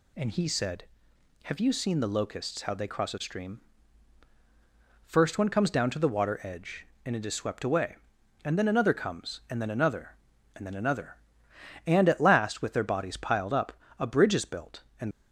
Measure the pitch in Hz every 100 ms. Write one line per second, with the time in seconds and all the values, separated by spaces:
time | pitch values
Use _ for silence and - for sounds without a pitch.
0 | _ - 123 135 170 - 98 90 - _
1 | _ _ _ _ - 180 247 247 196 165
2 | 107 104 107 - - - - 101 104 -
3 | 101 98 - - 92 110 _ _ _ _
4 | - - _ _ _ _ _ _ _ _
5 | _ 165 160 - 208 208 208 135 123 156
6 | 156 104 101 107 98 87 - - - _
7 | 127 117 107 - - - 127 160 135 -
8 | _ _ _ _ 156 170 214 220 202 -
9 | 101 85 - - - 120 110 110 156 101
10 | - - _ _ _ - 98 98 120 127
11 | 80 - _ _ _ - - - - 175
12 | 180 - 165 156 107 - 117 123 104 98
13 | 95 - - 113 95 135 107 - _ -
14 | 120 127 208 190 - 87 78 - _ _
15 | 110 - _